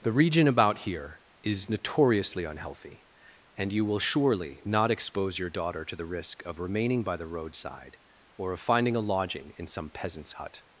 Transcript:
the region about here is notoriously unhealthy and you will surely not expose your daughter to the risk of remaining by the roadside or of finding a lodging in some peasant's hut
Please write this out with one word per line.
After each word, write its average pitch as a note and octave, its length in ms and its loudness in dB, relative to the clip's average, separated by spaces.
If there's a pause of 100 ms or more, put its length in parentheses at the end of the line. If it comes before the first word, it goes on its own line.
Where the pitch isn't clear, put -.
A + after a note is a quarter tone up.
the - 80 2
region D#3 360 6
about A2+ 320 4
here D#2 420 -8 (220)
is G2 260 -2
notoriously G#2+ 760 2
unhealthy D#2 600 -10 (500)
and G2 160 -2
you G#2+ 140 2
will G#2 140 0
surely G2 680 2
not A2 240 4
expose G2 480 0
your F2+ 140 -4
daughter E2+ 340 -4
to - 100 -8
the E2 120 -8
risk E2+ 360 -6
of E2 160 -10
remaining A2 440 0
by F#2 140 -2
the E2 100 -8
roadside D2+ 720 -8 (380)
or F#2 160 -4
of F2+ 80 -4
finding A#2+ 360 4
a A#2 40 2
lodging F#2+ 580 -2
in F2 100 -8
some D#2 240 -6
peasant's D#2+ 420 -8
hut - 300 -12 (160)